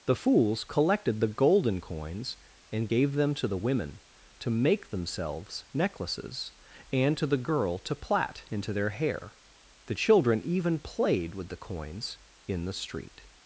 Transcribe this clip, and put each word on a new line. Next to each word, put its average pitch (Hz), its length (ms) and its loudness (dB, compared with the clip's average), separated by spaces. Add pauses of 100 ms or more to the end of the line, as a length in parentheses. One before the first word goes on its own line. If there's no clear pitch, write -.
The 127 100 4
fools 123 520 4
collected 147 560 2
the 113 60 4
golden 131 540 4
coins 82 560 -6 (340)
and 110 180 -2
gave 135 260 2
them 143 220 0
to 131 120 -2
the 98 100 0
women 95 440 -2 (380)
to 123 120 -2
make 135 400 2
themselves 87 840 -6
necklaces - 800 -4 (400)
and 135 240 2
to 156 100 -2
the 139 100 2
girl 120 420 0
to - 160 -6
plait - 560 -2
into 104 220 -4
their 101 180 0
hair; 123 440 -4 (520)
the 113 80 -2
children 120 480 4
even 170 360 0
played 98 560 -2
with 92 140 -8
the 87 80 -8
coins 82 600 -8 (280)
in 87 180 -2
the 95 80 -4
street. - 540 -10 (180)